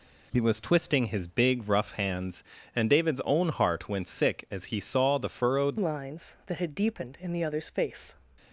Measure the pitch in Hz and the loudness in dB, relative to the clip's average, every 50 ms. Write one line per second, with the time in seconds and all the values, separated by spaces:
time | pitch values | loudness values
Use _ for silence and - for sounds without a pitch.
0 | _ - - - - - - 123 113 117 107 - - - 170 170 - - - 135 | _ -20 -20 -20 -14 -2 0 2 4 4 2 0 2 2 2 2 4 2 2 2
1 | 123 101 101 101 87 85 _ - 120 131 131 123 107 104 104 101 101 - - - | 2 0 -2 -4 -4 -2 _ 4 4 4 4 0 2 2 2 2 2 0 -4 -4
2 | 101 98 92 90 92 92 - - - - - - - - _ 120 113 110 143 160 | -2 -2 -2 -2 -4 -6 -6 -10 -16 -18 -20 -20 -20 -4 _ 0 4 6 6 6
3 | 165 165 139 127 - - 139 165 180 165 - - 107 90 85 82 - - 104 98 | 4 2 -2 -2 0 0 2 2 2 0 2 2 2 2 2 -2 -4 -4 -4 -4
4 | 90 - - - 151 127 98 - - _ 104 95 - - 110 101 - - - 131 | -4 -4 -2 0 0 0 0 -2 -10 _ -8 -8 -6 -4 -4 -4 -4 -2 0 2
5 | 131 135 143 139 110 92 - - 123 120 135 139 139 143 131 220 196 160 151 147 | 2 2 2 0 -2 -6 -2 0 0 0 2 2 0 0 0 0 -2 -2 -2 -4
6 | 139 135 147 170 - - - _ _ - 175 - 180 160 143 - 202 226 - - | -8 -10 -10 -12 -14 -16 -18 _ _ -8 -4 -4 -4 -4 -2 0 0 0 0 -4
7 | 131 123 135 - 180 175 170 170 170 156 147 156 - - _ - 170 127 - - | -12 -12 -10 -10 -8 -4 -2 -2 -2 -2 -2 -4 -6 -4 _ -2 -2 -2 -2 -10
8 | - - - _ _ _ _ - - _ | -12 -12 -14 _ _ _ _ -20 -20 _